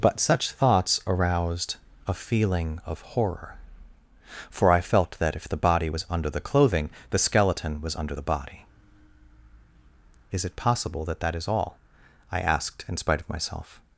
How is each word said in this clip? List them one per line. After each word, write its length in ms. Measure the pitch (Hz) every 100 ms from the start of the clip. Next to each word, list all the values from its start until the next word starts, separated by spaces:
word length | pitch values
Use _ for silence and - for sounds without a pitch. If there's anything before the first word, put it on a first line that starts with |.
But 180 | 104 -
such 320 | - 160 -
thoughts 480 | - 135 98 - -
aroused 680 | - 92 87 87 85 85 - - - - -
a 60 |
feeling 680 | - - 113 104 90 82 80 -
of 140 | 82
horror, 580 | - - 104 85 - - - - - - _ - - - -
for 220 | - 95
I 100 | 87
felt 360 | - 104 85 -
that 160 | 80
if 120 | 82 -
the 80 |
body 360 | 80 87 85 80
was 160 | 80 -
under 220 | 85 76
the 100 | 78
clothing, 480 | - 139 139 87 76 - -
the 80 | 117
skeleton 640 | - 110 98 85 80 76
was 160 | 80
under 200 | 80 76
the 120 | 71
body. 420 | 71 73 69 - - - - - - - - - - - - - - _ _ _ _
"Is 120 | 92
it 120 | 90 -
possible 500 | 120 120 - 85 80
that 140 | 80
that 160 | 82 82
is 120 | 90
all?" 320 | 107 - - _ - - _ _
I 80 | 90
asked 460 | 87 78 - - -
in 100 | 85
spite 220 | - 78
of 100 | -
myself. 500 | 78 - 78 - - _